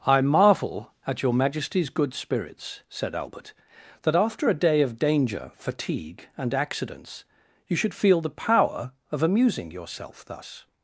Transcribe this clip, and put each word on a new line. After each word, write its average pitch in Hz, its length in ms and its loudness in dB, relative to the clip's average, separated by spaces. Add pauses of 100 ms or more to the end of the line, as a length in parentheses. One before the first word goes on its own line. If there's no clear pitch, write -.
"I 135 160 6
marvel 139 680 4 (140)
at - 160 -4
your 127 120 2
Majesty's 143 560 0
good 143 240 -2
spirits," - 760 -6
said 95 240 -6
Albert, 76 400 -8 (480)
"that 151 140 0
after 226 340 0
a 190 60 2
day 156 260 4
of 120 180 0
danger, 120 560 0
fatigue, 95 760 -8 (100)
and 127 160 -2
accidents, - 720 -8 (420)
you 175 80 0
should - 180 -2
feel 185 280 4
the 156 80 -4
power 131 600 0 (200)
of 139 100 -2
amusing 180 500 2
yourself - 520 -12
thus." - 400 -14 (200)